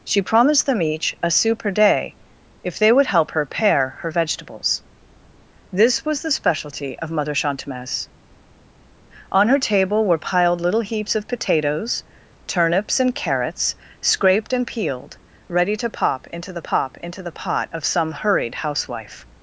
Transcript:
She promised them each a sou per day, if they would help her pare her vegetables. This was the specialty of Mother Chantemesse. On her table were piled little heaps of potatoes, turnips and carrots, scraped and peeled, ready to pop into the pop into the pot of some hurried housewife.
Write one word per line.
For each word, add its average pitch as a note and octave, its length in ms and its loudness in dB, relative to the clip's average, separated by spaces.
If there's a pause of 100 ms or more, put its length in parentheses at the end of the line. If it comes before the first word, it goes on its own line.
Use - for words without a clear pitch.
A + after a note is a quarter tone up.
She G3 200 0
promised B3+ 420 4
them A#3 160 0
each D#3 400 -2
a E3+ 80 0
sou A3+ 240 2
per A3 160 -2
day, F3+ 480 2 (460)
if F3 160 -6
they G#3+ 120 6
would C4+ 140 6
help F3 240 2
her D3+ 160 0
pare D3 440 2 (100)
her E3+ 100 -4
vegetables. D#3+ 720 -2 (920)
This A3 320 2
was D4+ 200 -2
the D#4+ 80 -4
specialty C#3+ 680 -2
of D#3 140 -8
Mother D3+ 240 -2
Chantemesse. C3+ 760 -4 (1200)
On G3 160 4
her C4+ 120 4
table G#3 480 2
were F3 100 4
piled F3 420 2
little F3+ 220 2
heaps G#3+ 320 -4
of G#3+ 140 -2
potatoes, D#3 760 -2 (440)
turnips F3 520 0
and B3+ 140 2
carrots, C3+ 600 -2 (260)
scraped G3 520 2
and B3 120 0
peeled, D3 540 -6 (280)
ready F3+ 280 0
to A3+ 140 -4
pop D3+ 400 -2
into E3+ 220 -10
the E3+ 140 -8
pop D3+ 400 -2
into F3 220 -10
the E3+ 140 -8
pot D3 380 -2
of D#3 140 -6
some D#3+ 260 0
hurried C#3+ 440 -2
housewife. B2 680 -6 (160)